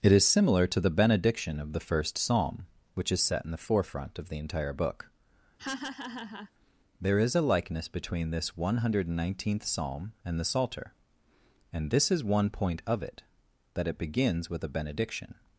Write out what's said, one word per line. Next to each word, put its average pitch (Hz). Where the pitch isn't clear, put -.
It 101
is 101
similar 120
to 90
the 90
benediction 98
of 76
the 82
first -
psalm, 92
which -
is 92
set -
in 82
the 82
forefront 90
of 80
the 76
entire 76
book: -
there 98
is 120
a 175
likeness 90
between 85
this 82
One 104
hundred 101
nineteenth 92
Psalm 76
and 85
the 85
Psalter, -
and 78
this 139
is 165
one 104
point 87
of 113
it, -
that 85
it 78
begins 85
with 85
a 78
benediction. 76